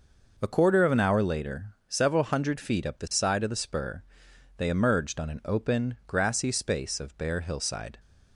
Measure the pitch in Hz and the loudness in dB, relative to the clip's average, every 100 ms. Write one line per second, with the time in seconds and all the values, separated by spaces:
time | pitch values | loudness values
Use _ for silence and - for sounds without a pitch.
0 | _ - - - 104 - 175 190 175 127 | _ -20 -20 -8 -2 4 6 6 4 4
1 | 95 104 98 78 69 69 104 - _ - | 4 4 2 0 -4 -8 -10 -16 _ 0
2 | 139 160 147 139 143 143 - 104 76 - | 2 2 0 0 0 -4 -2 -2 -2 -8
3 | - - 95 101 107 113 - 78 65 87 | -6 0 2 0 -2 -4 -4 -4 -4 -8
4 | - - - - - - 87 87 123 98 | -16 -20 -20 -20 -20 -4 0 2 2 2
5 | 73 - 78 73 - 110 120 120 123 120 | 0 -6 -6 -6 -2 -2 0 0 -2 -6
6 | - 92 101 117 127 - - 82 65 - | -2 0 2 0 -2 -4 -2 -4 -4 -8
7 | 69 - 78 85 85 73 - 58 55 - | -8 -6 -4 -2 -4 -6 -6 -8 -12 -16
8 | _ - _ | _ -20 _